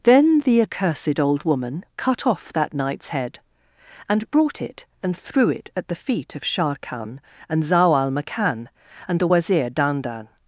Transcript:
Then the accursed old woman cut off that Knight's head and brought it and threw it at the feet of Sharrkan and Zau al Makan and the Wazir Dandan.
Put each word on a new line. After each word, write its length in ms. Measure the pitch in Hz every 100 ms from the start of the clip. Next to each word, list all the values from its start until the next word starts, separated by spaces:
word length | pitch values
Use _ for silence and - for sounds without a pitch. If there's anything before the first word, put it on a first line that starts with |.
Then 360 | - 254 311 311
the 220 | 277 233
accursed 580 | 220 - 185 151 - 147
old 240 | 143 143
woman 420 | 165 135 123 151 -
cut 300 | - - 247
off 260 | 262 190 -
that 200 | 160 151
Knight's 360 | 143 135 139 -
head 300 | 143 123 - _ _ _ _ - - -
and 200 | 240 220
brought 300 | 302 302 -
it 240 | - - - _
and 120 | 185
threw 340 | 175 - 269 214
it 200 | 123 -
at 140 | - -
the 60 |
feet 400 | 175 - 214 -
of 60 | -
Sharrkan 800 | - - 156 143 - 120 110 131 _ - -
and 140 | 160
Zau 340 | 151 175 180
al 140 | 143 135
Makan 600 | 135 - - 202 113 117 _ _ - -
and 120 | 175
the 80 |
Wazir 440 | 175 175 170 175 120
Dandan. 580 | 127 143 143 127 113 107 _